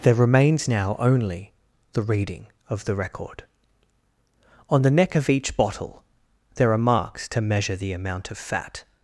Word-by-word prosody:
There 125 -3 +6
remains 135 +5 +5
now 105 -5 -1
only 110 -7 0 0.4
the 120 - -1
reading 100 -3 -3 0.2
of 110 -1 -6
the 105 - -2
record. 95 -2 -8 1.3
On 140 - +4
the 135 0 +5
neck 180 +3 +4
of 150 -4 +1
each 135 -1 0
bottle - - -3 0.5
there 120 -4 +3
are 115 +2 +2
marks 120 - -1
to 120 - -2
measure 100 -3 -1
the 95 0 -6
amount 90 +1 -7
of - - -12
fat. - - -7
115 Hz, 160 wpm, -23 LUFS, 100-130 Hz, 1.3 s, There